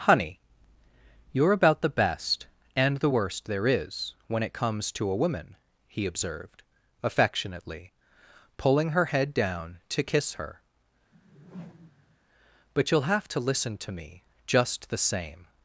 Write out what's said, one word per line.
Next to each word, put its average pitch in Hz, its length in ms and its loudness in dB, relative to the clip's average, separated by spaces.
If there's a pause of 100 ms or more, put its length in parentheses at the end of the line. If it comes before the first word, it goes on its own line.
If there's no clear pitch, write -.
"Honey, 104 360 4 (880)
you're 151 200 4
about 180 320 4
the 151 120 -2
best - 520 0 (280)
and 139 220 2
the 147 120 2
worst 110 400 0
there 104 200 0
is - 460 -2 (140)
when 113 140 0
it - 120 -4
comes 110 400 -4
to 101 180 -2
a 95 40 0
woman," 127 420 -4 (300)
he 104 180 -4
observed, 85 560 -6 (420)
affectionately, 90 880 -2 (640)
pulling 147 360 2
her 170 200 0
head 143 220 0
down 90 460 -4 (100)
to - 120 -2
kiss - 340 -2
her, - 260 -10 (2000)
"but - 180 2
you'll 156 120 4
have 190 260 -2
to - 100 -4
listen 123 380 -2
to - 140 -10
me 85 320 -12 (240)
just - 420 2
the - 80 -4
same. 82 480 -4 (200)